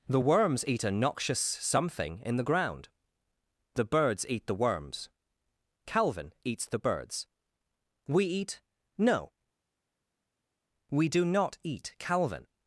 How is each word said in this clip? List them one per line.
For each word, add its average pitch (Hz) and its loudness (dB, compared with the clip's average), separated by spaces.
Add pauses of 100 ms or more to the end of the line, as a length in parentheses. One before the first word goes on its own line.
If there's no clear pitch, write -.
The 131 4
worms 151 4
eat 120 0
a 101 0
noxious 120 0
something 107 -2
in 120 0
the 123 0
ground. 127 -2 (840)
The 117 2
birds 139 2
eat 120 -4
the 101 0
worms. 92 -2 (760)
Calvin 113 -2 (100)
eats 117 -4
the 113 -4
birds. 82 -4 (800)
We 180 2
eat 196 -4 (360)
no, 196 2 (1600)
we 156 2
do 175 2
not 185 0
eat 143 -8
Calvin. 160 -2 (200)